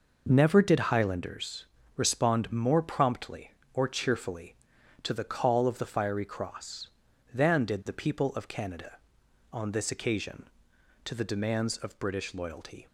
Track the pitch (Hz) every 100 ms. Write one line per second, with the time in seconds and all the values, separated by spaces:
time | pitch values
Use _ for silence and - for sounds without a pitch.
0 | _ _ - 131 156 202 196 156 - 120
1 | 101 90 - - - - - _ - -
2 | 123 - 117 113 101 117 120 160 160 -
3 | 131 120 - 85 - _ _ - 131 -
4 | - 117 - 85 87 _ _ _ - -
5 | - 110 - - 127 120 123 117 117 -
6 | 104 101 101 - 95 - - - - _
7 | _ _ _ 120 156 165 113 101 - -
8 | 151 - 135 - - - 101 85 - -
9 | _ _ _ _ _ 110 107 104 - 131
10 | 123 107 - - - _ _ _ _ _
11 | - 117 107 101 107 110 113 - 104 -
12 | 110 95 - 92 87 78 - - -